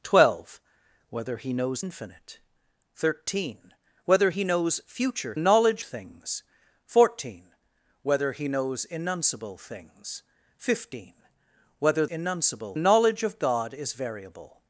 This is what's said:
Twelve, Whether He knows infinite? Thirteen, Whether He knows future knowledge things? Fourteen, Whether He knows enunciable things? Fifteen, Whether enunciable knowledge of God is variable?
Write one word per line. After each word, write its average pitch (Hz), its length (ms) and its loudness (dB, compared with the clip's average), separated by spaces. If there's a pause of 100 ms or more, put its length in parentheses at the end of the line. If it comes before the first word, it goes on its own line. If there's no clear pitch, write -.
Twelve, 120 560 4 (500)
Whether 113 280 -6
He 131 160 -6
knows 127 300 -2
infinite? - 580 -12 (560)
Thirteen, 160 800 -4 (300)
Whether 185 260 6
He 190 140 -2
knows 175 420 0
future 233 520 -4
knowledge 214 460 4
things? - 600 -12 (420)
Fourteen, 226 640 2 (540)
Whether 139 300 0
He 147 160 -6
knows 131 420 -4
enunciable 160 680 -6
things? - 600 -16 (360)
Fifteen, 117 560 -6 (680)
Whether 151 300 2
enunciable 160 680 -4
knowledge 220 460 4
of 202 160 -6
God 117 340 0
is 139 200 -10
variable? 101 760 -10